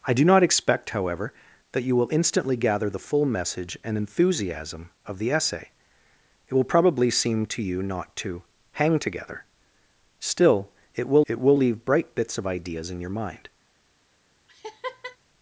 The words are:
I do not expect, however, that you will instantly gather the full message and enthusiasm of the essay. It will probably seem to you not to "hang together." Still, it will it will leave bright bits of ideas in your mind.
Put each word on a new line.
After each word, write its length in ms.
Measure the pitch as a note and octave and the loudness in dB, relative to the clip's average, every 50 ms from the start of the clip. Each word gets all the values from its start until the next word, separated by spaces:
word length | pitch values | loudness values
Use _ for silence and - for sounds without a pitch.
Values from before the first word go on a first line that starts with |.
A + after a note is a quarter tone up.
| - | 0
I 100 | - A#2+ | 0 2
do 120 | A#2+ D3 | 4 6
not 160 | F3 F#3+ F#3+ | 6 8 6
expect, 500 | F#3 E3+ - - - - B2 - - - | 6 4 2 0 2 0 0 0 -2 -6
however, 400 | - A2 F#2 F2 F2 E2 G2+ - _ - - - - _ _ _ - | -4 -2 -2 -2 -2 -4 -6 -10 _ -16 -20 -20 -20 _ _ _ -6
that 100 | C3 B2 | -4 0
you 120 | B2+ B2 | 2 2
will 140 | A#2+ A#2+ A#2 | 2 2 2
instantly 460 | D#3 D#3 E3+ - - F#3 C3+ C3 C3 | 2 2 2 2 0 0 0 0 -2
gather 320 | A#2 A#2+ A2+ G#2 G2+ G#2+ G#2 | 0 2 0 2 2 0 -4
the 100 | F2+ F#2+ | -4 -6
full 260 | - - D3 D3 D3 | -6 -2 0 0 2
message 520 | C#3 A2+ F#2 F2+ - - F#2 F2+ F2+ - - - | 2 0 -2 -2 -4 -6 -6 -8 -8 -10 -10 -6
and 140 | A2+ A2 | -4 -4
enthusiasm 920 | G#2+ G#2+ - - - F3 F#3 F3+ C#3 G2+ F2+ D#2+ D2+ D#2 E2 - D#2+ E2 E2+ _ _ _ | -4 -4 -4 0 2 2 2 2 0 -4 -6 -6 -8 -10 -12 -12 -14 -14 -18 _ _ _
of 140 | - G2 F#2 | -12 -8 -6
the 120 | G#2+ A#2+ | -4 -2
essay. 380 | C#3+ D#3+ - - - - - _ _ _ _ _ _ _ _ _ _ _ _ _ _ _ _ _ | -2 -2 -2 -2 -4 -6 -12 _ _ _ _ _ _ _ _ _ _ _ _ _ _ _ _ _
It 40 | C3 | 0
will 100 | C3 B2+ | 0 2
probably 480 | - - E3+ E3+ F#3 D3 B2+ B2 B2 | 4 2 4 4 4 2 2 0 2
seem 340 | - - - A#2+ A2+ A2 A2 | 0 0 0 0 0 0 -2
to 140 | - - - | -4 -4 -6
you 220 | G#2+ F#2 F2+ F#2 G2 | -4 -4 -2 -2 -4
not 320 | G2 F#2+ F2+ E2 - _ | -4 -4 -6 -8 -10 _
to 240 | - - G#2 F2 F2 _ _ _ _ _ _ _ | -10 -8 -8 -8 -8 _ _ _ _ _ _ _
"hang 240 | - D3 D#3+ E3 | 0 2 2 2
together." 480 | D3 - G#2+ F2 - - - - - - _ _ _ _ _ _ _ _ _ _ _ _ _ _ _ | 0 0 -4 -6 -8 -12 -12 -14 -16 -16 _ _ _ _ _ _ _ _ _ _ _ _ _ _ _
Still, 520 | - - - - F3+ D#3+ A#2 G2 F#2+ - _ _ _ _ _ | -8 -8 2 4 6 6 6 4 0 -8 _ _ _ _ _
it 120 | - - | -6 -2
will 160 | - C3+ D3+ D3+ | 4 4 4 4
it 120 | - A#2 A#2+ | 4 -2 2
will 160 | B2+ C#3 C#3+ | 4 4 4
leave 300 | C#3+ C3 B2 A2+ G#2+ _ | 6 4 2 0 -2 _
bright 300 | - C3+ E3 - - _ | 0 0 0 0 -2 _
bits 240 | - A2+ - - - | -4 -4 -4 -4 -6
of 80 | F#2+ | -4
ideas 420 | F#2+ F#2 F2+ E2+ F2+ E2 D#2+ D#2+ F2 | -4 -4 -4 -6 -8 -8 -8 -8 -8
in 100 | F#2 F2 | -8 -8
your 120 | F2 F2+ | -8 -6
mind. 380 | G2 A2 A2 F2+ E2 - _ - _ _ _ _ _ _ _ _ _ _ _ _ _ _ _ _ _ _ _ _ _ _ - G#4+ - _ - B4+ B4+ _ - B4+ B4+ _ _ _ _ _ | -6 -6 -8 -8 -10 -14 _ -20 _ _ _ _ _ _ _ _ _ _ _ _ _ _ _ _ _ _ _ _ _ _ -18 -18 -16 _ -12 -12 -12 _ -18 -20 -20 _ _ _ _ _